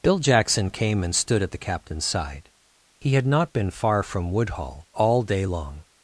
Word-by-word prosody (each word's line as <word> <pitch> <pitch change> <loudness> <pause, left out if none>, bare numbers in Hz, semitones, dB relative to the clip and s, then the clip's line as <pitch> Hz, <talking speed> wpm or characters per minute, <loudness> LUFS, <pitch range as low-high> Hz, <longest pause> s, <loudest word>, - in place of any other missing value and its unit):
Bill 190 - +5
Jackson 115 - +3
came 105 -3 -1
and 85 0 -2
stood - - +2
at - - -4
the - - -10
captain's 80 0 -6
side. 75 -7 -4 0.5
He 140 - 0
had 135 -1 +3
not 150 +5 +2
been 105 -7 -1
far 105 +2 +1
from 90 -3 -5
Woodhull 90 - -4
all 115 +3 +3
day 100 -4 -2
long. 80 -5 -7
100 Hz, 190 wpm, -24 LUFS, 85-115 Hz, 0.5 s, Bill